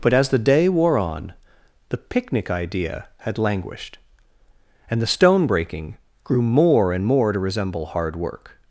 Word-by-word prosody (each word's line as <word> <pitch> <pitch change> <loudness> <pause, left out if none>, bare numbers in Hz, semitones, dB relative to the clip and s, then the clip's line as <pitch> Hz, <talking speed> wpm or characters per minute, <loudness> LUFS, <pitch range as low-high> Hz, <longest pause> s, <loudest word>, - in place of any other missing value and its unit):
But 120 - +3
as 135 +1 +4
the 130 - +2
day 140 +9 +4
wore 170 -4 +3
on, 80 -8 -5 0.6
the - - -4
picnic 145 - -4
idea 90 -1 -5
had - - -7
languished, 105 -4 -4 0.9
and 115 - -1
the 115 - -1
stone 185 - +5
breaking 80 - -3 0.3
grew 125 -2 0
more 120 - +4
and 90 +2 -3
more 125 -3 +2
to 100 - -3
resemble 95 -4 -4
hard 85 -2 -4
work. 85 0 -9
110 Hz, 160 wpm, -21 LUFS, 90-135 Hz, 0.9 s, stone